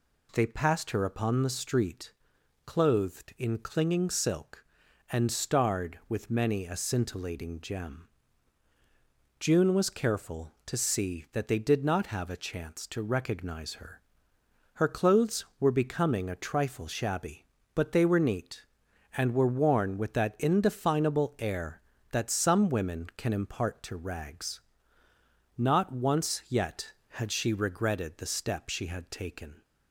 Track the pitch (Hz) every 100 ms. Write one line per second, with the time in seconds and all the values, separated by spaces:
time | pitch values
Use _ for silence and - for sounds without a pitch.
0 | _ _ _ - 113 - 151 165 - 107
1 | 98 - 110 127 131 131 - 131 95 -
2 | - _ _ _ _ _ - - 160 107
3 | 95 - - - 120 113 - - 160 175
4 | 180 - 120 82 - - _ _ _ _
5 | _ 123 117 - - 143 120 95 87 -
6 | _ 107 - 117 117 104 87 90 - 123
7 | 113 95 90 82 85 82 - 98 85 76
8 | 85 _ _ _ _ _ _ _ _ _
9 | _ _ _ _ - 165 185 185 190 -
10 | 123 104 - 82 82 _ - 127 - -
11 | 95 85 - 117 104 110 110 143 143 175
12 | - 101 90 87 - 92 80 - - -
13 | 107 127 127 92 87 80 78 - - -
14 | _ _ _ _ _ _ _ - 156 -
15 | 180 208 226 - - _ 139 127 127 -
16 | 170 107 92 - - 147 139 - 80 -
17 | 113 92 80 76 _ _ _ - 156 170
18 | 170 175 147 90 - - _ _ _ _
19 | _ - 131 123 131 127 156 127 98 98
20 | 107 123 107 - 147 190 202 - 170 151
21 | 156 147 147 - 110 92 80 - _ _
22 | _ 120 113 - - 185 202 120 92 82
23 | 85 - 120 101 101 - 113 - - 90
24 | 90 87 76 82 - - _ _ _ _
25 | _ _ _ _ _ - 123 156 190 127
26 | 131 151 - - - 120 85 - - -
27 | _ - 110 - 120 104 104 90 113 98
28 | 82 - 90 - - 87 - - 85 90
29 | 85 - 90 - 76 73 _ _ _